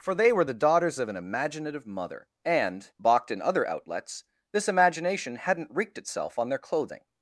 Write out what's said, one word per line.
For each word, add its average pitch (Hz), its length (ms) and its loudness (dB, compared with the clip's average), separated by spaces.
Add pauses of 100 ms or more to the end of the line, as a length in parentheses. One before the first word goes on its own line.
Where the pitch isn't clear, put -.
For 185 140 -4
they 220 180 6
were 180 120 4
the 135 100 0
daughters 151 440 4
of 117 120 -2
an 101 80 -6
imaginative 143 680 -6
mother, 95 440 -8 (160)
and, 104 560 -2
balked 117 320 4
in 101 100 -4
other 175 240 0
outlets, - 560 -8 (300)
this 208 160 -2
imagination 180 680 2
hadn't 170 360 -4
wreaked 202 260 -6
itself 85 400 -6
on 120 120 -2
their 135 80 -2
clothing. - 420 -6 (220)